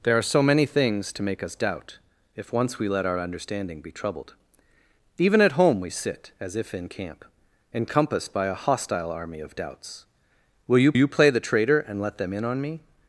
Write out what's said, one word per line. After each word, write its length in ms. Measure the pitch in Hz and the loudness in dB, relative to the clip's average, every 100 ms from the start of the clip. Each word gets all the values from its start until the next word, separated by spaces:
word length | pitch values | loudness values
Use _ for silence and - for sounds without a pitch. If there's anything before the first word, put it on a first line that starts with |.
There 140 | 120 117 | 2 2
are 60 | |
so 180 | - 151 | 2 2
many 240 | 139 147 | 4 4
things 480 | 143 143 127 104 98 | 2 2 0 -2 -6
to 80 | - | -6
make 220 | 101 95 | -6 -4
us 120 | 90 | -8
doubt, 440 | - 107 78 - - _ _ _ | -4 -4 -4 -12 -20 _ _ _
if 160 | - - | -18 -4
once 280 | 117 123 - | -2 -2 -2
we 100 | 107 | -2
let 160 | 98 | 0
our 140 | 92 90 | 0 -2
understanding 640 | 87 87 - 101 95 78 | -4 -8 -8 -8 -8 -10
be 100 | 80 | -14
troubled. 420 | - 104 78 - _ _ _ _ _ _ _ _ - | -8 -6 -6 -14 _ _ _ _ _ _ _ _ 0
Even 240 | 185 214 | 4 6
at 100 | 202 | 6
home, 300 | 139 180 104 | 6 4 4
we 80 | 90 | -4
sit 420 | - 107 - - _ | -6 -6 -8 -16 _
as 160 | 95 104 | -8 -6
if 180 | 110 | -6
in 140 | 95 87 | -8 -10
camp, 380 | - 90 - - _ _ _ _ | -10 -12 -12 -20 _ _ _ _
encompassed 580 | 117 113 151 151 95 - | -6 0 2 2 -2 -2
by 140 | 101 95 | -4 -2
a 80 | |
hostile 580 | 92 - 127 - 92 85 | -2 0 -2 -2 -4 -4
army 300 | 82 82 78 | -8 -10 -10
of 140 | 76 - | -12 -10
doubts. 500 | 78 65 - - _ _ _ _ _ _ - | -10 -12 -18 -18 _ _ _ _ _ _ 2
Will 120 | 123 | 4
you 160 | 139 | 6
you 160 | 127 139 | 4 2
play 220 | - 147 | 6 6
the 100 | 117 | 4
traitor 380 | - 113 113 151 | 0 0 2 2
and 220 | - 101 | 0 -4
let 160 | 101 - | -6 -4
them 140 | 92 | -6
in 140 | 101 | -4
on 160 | 117 127 | -4 -4
me? 180 | 143 160 _ _ | -6 -10 _ _